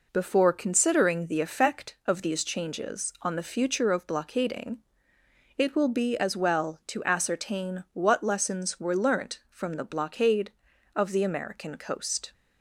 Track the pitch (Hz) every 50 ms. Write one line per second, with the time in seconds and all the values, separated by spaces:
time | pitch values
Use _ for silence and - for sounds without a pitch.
0 | _ _ - 185 180 - - 196 185 175 170 - - 190 180 - - 330 330 320
1 | 196 175 170 170 170 165 160 156 156 - - - 262 285 294 - - - - _
2 | _ - 185 185 190 165 156 156 - - - 180 170 160 147 - - - - -
3 | - - - - - 175 165 165 170 - - 233 254 262 - - 254 214 185 180
4 | - - 165 151 156 - - 254 254 247 - - - - 240 - _ _ _ _
5 | _ _ _ _ _ _ _ _ _ _ _ - 277 277 - 302 294 269 226 240
6 | 240 240 240 - 202 196 185 190 185 180 170 160 160 160 170 - _ - - 214
7 | - 180 180 175 - - 170 170 - - 196 190 185 185 185 185 180 _ _ 175
8 | 170 202 226 - - 208 202 196 - - 190 185 185 185 - _ 170 175 180 185
9 | 214 269 254 165 - - - - _ _ _ - 190 175 165 151 135 - - 156
10 | 151 156 - - 233 233 220 208 196 - _ _ _ _ _ _ _ _ _ 208
11 | 202 190 190 196 202 196 170 - - - 208 - - 160 147 - - - - -
12 | - - - - - - _ _ _ _ _ _